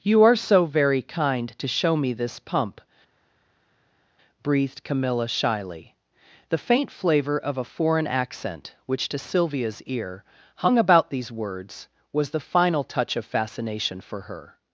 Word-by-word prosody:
"You 215 Hz, +1 st, +7 dB
are 230 Hz, +2 st, +9 dB
so 200 Hz, -5 st, +5 dB
very 140 Hz, -4 st, +2 dB
kind 130 Hz, -7 st, -2 dB
to -, -, -4 dB
show 160 Hz, +6 st, +2 dB
me 140 Hz, -5 st, 0 dB
this 120 Hz, 0 st, -5 dB
pump," -, -, -3 dB, 1.6 s
breathed 140 Hz, -2 st, 0 dB
Camilla 125 Hz, -4 st, -1 dB
shyly. 95 Hz, -9 st, -2 dB, 0.5 s
The 165 Hz, -, +1 dB
faint 245 Hz, -, +1 dB
flavor 150 Hz, -4 st, +1 dB
of 145 Hz, -2 st, -5 dB
a 130 Hz, -, -2 dB
foreign 160 Hz, +3 st, 0 dB
accent 125 Hz, -1 st, -4 dB
which, 130 Hz, 0 st, -1 dB
to 140 Hz, -, -4 dB
Sylvia's 140 Hz, -, -1 dB
ear, 105 Hz, -7 st, -7 dB, 0.3 s
hung 250 Hz, -, +3 dB
about 180 Hz, -7 st, +6 dB
these 125 Hz, -3 st, -5 dB
words, 100 Hz, -4 st, -8 dB, 0.2 s
was 145 Hz, -1 st, -1 dB
the 155 Hz, -2 st, -4 dB
final 175 Hz, -5 st, +3 dB
touch 125 Hz, -2 st, -2 dB
of 120 Hz, -, -4 dB
fascination 110 Hz, -4 st, -3 dB
for 100 Hz, -1 st, -10 dB
her. -, -, -14 dB
135 Hz, 145 wpm, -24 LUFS, 115-160 Hz, 1.6 s, are